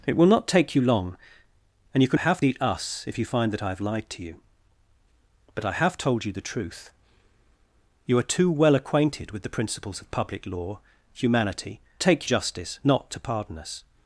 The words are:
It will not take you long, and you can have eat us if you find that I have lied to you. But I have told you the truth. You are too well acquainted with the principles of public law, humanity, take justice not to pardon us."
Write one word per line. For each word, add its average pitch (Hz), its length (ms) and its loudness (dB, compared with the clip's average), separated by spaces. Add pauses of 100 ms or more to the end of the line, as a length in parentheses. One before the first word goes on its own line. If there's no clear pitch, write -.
It 131 100 0
will 165 80 8
not 208 220 4
take 175 260 2
you 139 80 4
long, 101 360 0 (760)
and 135 80 4
you 127 80 6
can 160 100 2
have 160 280 0
eat 131 180 0
us - 440 -4
if - 120 -8
you 117 60 -2
find 117 280 0
that 104 100 -6
I 101 80 -2
have 92 100 -8
lied 104 300 -4
to - 120 -12
you. 82 140 -12 (1160)
But - 100 -6
I 98 80 -2
have - 260 0
told 120 260 0
you 104 80 -4
the 95 80 -6
truth. - 520 -10 (1120)
You 123 120 4
are 123 40 2
too 180 280 2
well 151 240 4
acquainted 147 580 0
with 104 100 -8
the - 80 -8
principles - 500 -6
of - 100 -20
public - 360 -6
law, 92 340 -6 (320)
humanity, 107 720 0 (180)
take 170 260 4
justice - 580 -4
not 135 280 2
to - 80 -10
pardon 107 400 -6
us." - 240 -14 (220)